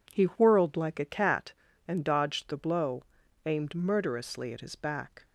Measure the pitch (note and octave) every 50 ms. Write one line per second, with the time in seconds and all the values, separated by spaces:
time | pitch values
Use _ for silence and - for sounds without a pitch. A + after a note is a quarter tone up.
0 | _ - - - F#3+ F3+ - - A3+ A3+ A3 G3 F3 D#3 - E3+ D#3+ D#3 - -
1 | D3 - - - G#3 F3+ C#3 - _ - - _ _ _ _ _ _ - E3+ F3
2 | C#3+ D#3 D3 D3 D3 D3 D3 - - - D3 C#3+ - D#3+ E3+ F3 D#3 C3+ B2+ C3
3 | - _ _ _ _ _ _ _ _ D#3 D#3 D3+ D3+ C#3+ - E3+ F3 F#3 G#3 G#3
4 | F#3+ D#3 A#2+ A#2+ B2 - - B2 B2 A#2+ A2+ - - - - _ - D3+ D3+ C#3
5 | B2 - _ - - _